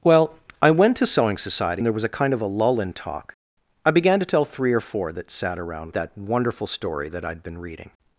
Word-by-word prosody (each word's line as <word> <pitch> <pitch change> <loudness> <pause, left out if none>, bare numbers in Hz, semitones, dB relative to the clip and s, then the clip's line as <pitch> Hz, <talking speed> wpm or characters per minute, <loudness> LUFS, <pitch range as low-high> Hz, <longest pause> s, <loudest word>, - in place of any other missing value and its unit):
Well, 160 -1 +5 0.2
I 150 - +9
went 205 +9 +5
to 255 - +3
sewing 115 - +3
society, 85 +5 -1
there 115 -1 +1
was 110 +1 -3
a - - 0
kind 140 +2 -1
of 125 - -1
a 105 - -2
lull 110 +4 +1
in 95 -3 -6
talk, - - -10 0.5
I 155 - +7
began 185 +4 +5
to 185 - -1
tell 175 -5 +2
three 130 -4 -1
or 115 - +2
four - - -6
that - - -12
sat 90 0 -3
around 80 -1 -10
that 85 - -5
wonderful 120 +4 -3
story 75 +1 -5
that 90 0 -9
I'd 80 -1 -9
been 85 +1 -12
reading. 85 -2 -14
115 Hz, 235 wpm, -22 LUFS, -, 0.5 s, I